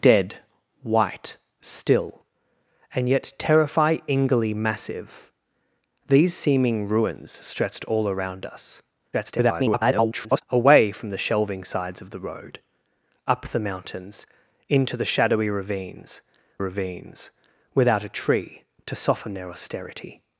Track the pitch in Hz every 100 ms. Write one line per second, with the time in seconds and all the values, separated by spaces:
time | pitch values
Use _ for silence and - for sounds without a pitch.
0 | 135 107 95 - _ _ _ _ 120 110
1 | 95 - - - _ _ - - - 117
2 | 85 - _ _ _ _ _ _ _ -
3 | 123 135 - - - 156 151 - 156 165
4 | - 135 135 123 110 107 110 110 - 90
5 | 101 - - _ _ _ _ _ _ _
6 | - 139 175 - 151 135 123 113 101 107
7 | 104 73 - - - - 104 - - 110
8 | 104 95 95 95 - - - - _ _
9 | _ 117 - - 117 - 123 104 113 101
10 | 113 - 113 - _ 123 123 147 107 98
11 | 107 98 - 107 104 95 87 98 92 90
12 | 98 101 92 90 - - _ _ _ _
13 | _ _ - 127 - 120 104 95 - 95
14 | 95 - - _ _ _ _ 139 131 117
15 | 120 - 113 110 107 101 98 98 92 -
16 | - - _ _ _ - 95 95 92 87
17 | 90 - - _ _ _ _ 135 120 104
18 | 104 - - 117 90 - _ _ - -
19 | - 127 - 95 92 87 - 95 90 -
20 | - - _